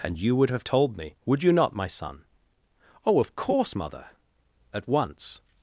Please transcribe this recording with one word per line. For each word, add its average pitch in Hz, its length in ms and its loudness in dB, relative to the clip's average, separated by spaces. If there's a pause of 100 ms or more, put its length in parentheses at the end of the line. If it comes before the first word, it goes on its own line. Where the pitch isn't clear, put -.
"And 78 160 -6
you 117 160 0
would 131 140 4
have 123 160 -4
told 131 320 2
me, 78 200 -12 (100)
would 139 180 2
you 175 80 6
not, 170 240 2
my 95 120 -4
son?" 76 360 -10 (800)
"Oh, 196 140 4
of - 160 -2
course, 269 400 0
mother, 76 320 -8 (680)
at 104 140 -6
once." 123 540 -2 (220)